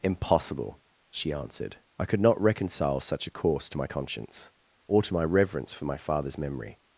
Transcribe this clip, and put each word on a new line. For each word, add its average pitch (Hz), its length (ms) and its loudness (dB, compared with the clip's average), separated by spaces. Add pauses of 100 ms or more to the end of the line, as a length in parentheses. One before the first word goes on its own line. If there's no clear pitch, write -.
"Impossible," 76 760 0 (300)
she - 240 -4
answered. 65 440 -8 (220)
"I 92 60 0
could 101 140 -2
not 113 220 6
reconcile 87 580 2
such - 280 -4
a - 40 -10
course 78 380 0
to - 80 -6
my 67 100 -2
conscience, - 640 -8 (360)
or 101 160 6
to - 100 -2
my 82 120 2
reverence 85 480 2
for - 120 -8
my 71 120 -4
father's 71 420 -4
memory." 67 400 -8 (180)